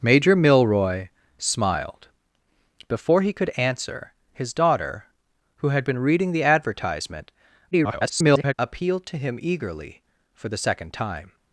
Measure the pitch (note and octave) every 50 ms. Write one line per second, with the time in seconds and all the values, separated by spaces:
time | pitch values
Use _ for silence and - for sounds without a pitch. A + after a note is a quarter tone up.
0 | - A#2 B2+ C#3+ C#3+ F3+ G3 F#3 D#3+ D3 C#3 C3 B2 A2 G#2+ G2+ F#2+ F#2+ F#2 F#2
1 | F#2+ - _ _ _ _ _ _ - - - A#2+ G#2 F#2+ F2+ - - - - _
2 | - _ _ _ _ _ _ _ _ _ _ _ _ _ _ _ - _ A#2+ A2
3 | - - E3 F#3+ F#3+ G#3 G3 - - - - - B2 C3 B2+ - - - - -
4 | - - _ _ _ _ _ - C3 A#2 - - E3 E3+ D3 G2+ E2 C2+ - G#2+
5 | - _ _ _ _ _ _ _ _ _ _ _ - C#3+ C#3 C#3 C3+ - B2+ B2
6 | B2+ C#3+ D#3+ F3 F#3+ F#3 E3+ D#3+ C3+ D3 D3+ D#3 - A#2 G2+ - - F2+ D#2+ D2+
7 | - - E2 D#2 - - _ _ _ _ _ _ _ _ - F3 D3+ - - -
8 | - - - - D#3+ D3+ C#3+ C#3 C#3+ C#3+ C3 - B2 - - - F3+ F3+ F#3 F#3
9 | F#3 - - D3+ C#3 C#3 B2 - - E3 F3+ D#3+ B2 F#2 D#2+ D2+ D2+ B1+ - -
10 | _ _ _ _ _ _ _ _ - A2 G#2+ G2 - A2+ G2+ - - E2 - -
11 | A#2 G#2 F2 D2+ E2 F#2+ _ _ _ _